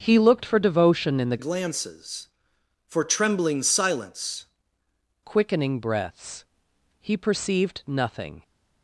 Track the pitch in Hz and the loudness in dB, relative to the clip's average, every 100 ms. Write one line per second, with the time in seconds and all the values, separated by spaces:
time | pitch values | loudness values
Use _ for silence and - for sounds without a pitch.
0 | - 226 220 254 - 220 196 165 170 165 | 6 6 6 4 2 2 2 6 4 4
1 | 160 139 123 120 139 180 180 - 92 80 | 0 0 0 -2 -4 -4 -4 -6 -10 -14
2 | - - - _ _ _ _ _ _ 170 | -16 -16 -16 _ _ _ _ _ _ -4
3 | 156 - 214 202 160 143 123 - 190 143 | -2 0 0 2 0 0 0 0 0 -2
4 | 95 - - - - _ _ _ _ _ | -6 -12 -10 -10 -16 _ _ _ _ _
5 | _ _ - 214 214 170 135 131 110 107 | _ _ -4 -2 0 -2 -2 -2 -2 -4
6 | 90 _ - - _ _ _ _ _ _ | -4 _ -18 -18 _ _ _ _ _ _
7 | - 202 214 202 - 185 185 - - 135 | -6 -4 -2 -4 -2 0 -2 -4 -6 -2
8 | 120 - 80 78 _ _ _ _ | -2 -4 -12 -14 _ _ _ _